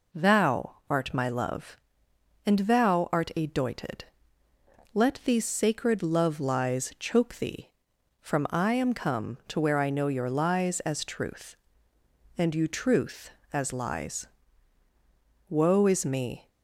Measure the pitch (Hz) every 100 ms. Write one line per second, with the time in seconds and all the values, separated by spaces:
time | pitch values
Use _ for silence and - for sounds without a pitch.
0 | _ 165 180 214 165 117 - - _ 139
1 | - 135 123 120 110 - - - _ _
2 | _ _ _ _ - 202 202 240 226 175
3 | 175 170 165 - 151 151 123 - - -
4 | - _ _ _ _ _ _ - _ 202
5 | 254 - - 233 - - 214 220 240 202
6 | 165 165 165 151 135 131 127 127 - -
7 | - 233 240 - - - - _ _ _
8 | _ _ - 156 143 170 196 247 254 233
9 | 160 120 107 120 - - 151 147 139 139
10 | 143 131 123 135 165 180 180 175 - 147
11 | - - - - - - _ _ _ _
12 | _ _ _ - 170 156 160 - 254 196
13 | - - - _ _ 147 131 127 120 82
14 | 71 - - _ _ _ _ _ _ _
15 | _ _ _ _ _ 151 160 196 202 185
16 | 139 135 123 - _ _